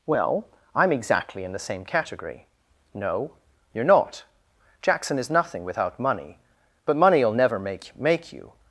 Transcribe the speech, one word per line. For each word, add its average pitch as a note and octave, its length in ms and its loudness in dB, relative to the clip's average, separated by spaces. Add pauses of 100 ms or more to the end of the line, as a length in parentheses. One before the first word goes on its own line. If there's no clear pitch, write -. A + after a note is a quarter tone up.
"Well, D3+ 400 0 (260)
I'm F3+ 180 2
exactly G2+ 520 -2
in F#2 80 -8
the G2 80 -8
same F#2+ 260 -8
category." - 640 -6 (440)
"No, G2+ 420 -6 (380)
you're A2+ 120 -6
not. E3 420 2 (560)
Jackson D#3+ 380 0
is B2 100 -6
nothing D#3 340 0
without F2+ 360 -4
money; G2 400 -4 (460)
but D3 120 2
money'll D#3 360 6
never A#2 260 2
make F#2+ 360 -10
make D#3+ 380 -2
you." G#1+ 180 -18 (180)